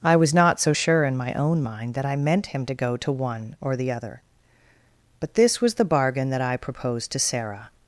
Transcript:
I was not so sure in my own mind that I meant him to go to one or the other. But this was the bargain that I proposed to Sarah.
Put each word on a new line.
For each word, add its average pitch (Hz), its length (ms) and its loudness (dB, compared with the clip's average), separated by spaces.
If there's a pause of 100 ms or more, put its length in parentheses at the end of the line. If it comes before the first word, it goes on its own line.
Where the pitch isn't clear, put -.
I 165 120 6
was 160 180 4
not 175 260 4
so 151 140 2
sure 160 320 2
in 131 120 0
my 127 180 -4
own 156 280 0
mind 117 340 -4
that 135 100 -4
I 139 100 -2
meant 151 320 0
him 135 200 -4
to 135 80 -4
go 123 220 -2
to 147 140 -4
one 120 500 -6
or 135 140 -2
the 127 160 -2
other. 117 320 -8 (960)
But - 160 -8
this 233 260 4
was 233 140 2
the 226 100 2
bargain 135 440 0
that 131 120 -2
I 127 160 -2
proposed 123 560 -6
to 135 60 -4
Sarah. 110 520 -4 (160)